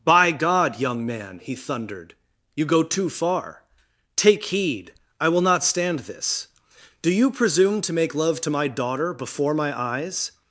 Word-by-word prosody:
"By 175 Hz, +2 st, +7 dB
God, 170 Hz, -2 st, +1 dB
young 125 Hz, -3 st, -2 dB
man!" 105 Hz, -6 st, -8 dB
he 130 Hz, -, -7 dB
thundered, 110 Hz, -, -8 dB, 0.4 s
"you 155 Hz, -, 0 dB
go 160 Hz, +1 st, +4 dB
too 170 Hz, +3 st, -1 dB
far! 175 Hz, +3 st, -3 dB, 0.5 s
Take 210 Hz, -1 st, +5 dB
heed! 190 Hz, 0 st, -3 dB, 0.3 s
I 160 Hz, -, +3 dB
will 175 Hz, +2 st, +3 dB
not 180 Hz, -1 st, +4 dB
stand 175 Hz, -3 st, +2 dB
this! 125 Hz, -, -4 dB, 0.5 s
Do 165 Hz, -, +2 dB
you 245 Hz, +9 st, +4 dB
presume 205 Hz, -, +3 dB
to 180 Hz, -3 st, -2 dB
make 165 Hz, -2 st, 0 dB
love 160 Hz, +1 st, 0 dB
to 160 Hz, -, -2 dB
my 145 Hz, -1 st, 0 dB
daughter 135 Hz, +6 st, -3 dB
before 145 Hz, -3 st, -3 dB
my 150 Hz, -2 st, -2 dB
eyes!" 130 Hz, +10 st, -3 dB
160 Hz, 165 wpm, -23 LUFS, 135-180 Hz, 0.5 s, By